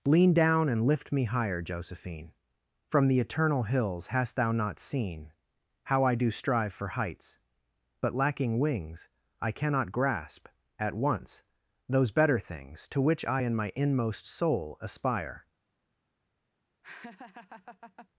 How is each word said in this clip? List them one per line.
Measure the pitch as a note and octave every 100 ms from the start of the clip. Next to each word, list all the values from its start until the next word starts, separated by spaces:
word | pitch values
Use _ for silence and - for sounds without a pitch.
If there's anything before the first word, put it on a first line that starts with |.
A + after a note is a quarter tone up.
| C#3
Lean | E3 F#3
down | E3 D#3+ D#3+ D#3
and | A2+ A#2+
lift | D3+ -
me | C#3+
higher, | A2+ B2 A2 F2
Josephine! | E2+ F2 - F2 F#2 D#2+ D#2+ _ _ _ _ _ _
From | D3 C3+
the | C3
Eternal | A#2 D#3 D#3+ C#3
Hills | G#2+ C3 G#2+ F2 -
hast | B2+ B2
thou | - A#2
not | A2+ G#2 E2+
seen | - C#3 G2+ D#2+ D#2 _ _ _ _ _
How | - C3+
I | C3
do | A#2 A#2+
strive | - - B2 G#2
for | - G2
heights? | B2+ G2+ E2 - - _ _ _ _ _ _
but | B2
lacking | B2+ C#3+ - B2 A2+
wings, | D3+ A#2 D#2+ E2 - _ _ _
I | A2
cannot | - D3+ C#3+ G2+
grasp | A#2 C3+ G2+ D2 - - _ _ -
at | G#2+
once | F2 C#3 A2 - - _ _ _ _ -
those | C3+ B2
better | D#3 D#3 A#2+
things | - D#2 C2+ D#2 -
To | C#3
which | C3+ D#3+
I | - C3
in | B2 A2+
my | G#2
inmost | - C#3+ C3 A2+ G#2
soul | - - E3 A#2 D2+ -
aspire. | - - C3 A2 D2 C#2+ _ _ _ _ _ _ _ _ _ _ _ _ _ _ - - A#3+ F#3+ A#3+ A#3 G3 A3 - - A#3 - F3+